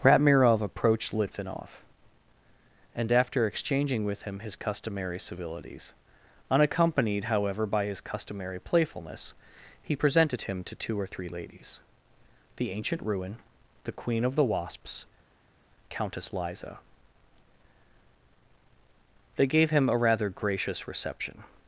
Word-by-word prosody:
Ratmirov 130 -5 +8
approached 110 +3 +1
Litvinov 105 -2 -3 1.3
and 115 0 -2
after 125 0 +4
exchanging 135 +2 0
with 100 -1 -3
him 100 -2 -7
his 110 -1 -5
customary 100 -4 -4
civilities, 85 -2 -6 0.6
unaccompanied 140 - +3
however 105 -1 0
by 105 -1 0
his 100 -2 -4
customary 95 -2 -6
playfulness, 155 - -1 0.5
he 150 - -2
presented 145 -2 +4
him 95 -2 -4
to - - -8
two 110 -2 -3
or 100 - -1
three 95 -2 -8
ladies: 85 0 -6 0.8
the - - -2
ancient 110 - -3
ruin, 100 0 -3 0.5
the - - -5
Queen 115 0 -2
of 130 +3 0
the 150 - +6
Wasps, 90 -7 -3 0.8
Countess - - -3
Liza... - - -5 2.6
they 135 - +5
gave 155 +3 +5
him 145 -4 +4
a - - +4
rather 115 -3 +3
gracious 100 +1 -2
reception. - - -3
110 Hz, 115 wpm, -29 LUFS, 100-135 Hz, 2.6 s, Ratmirov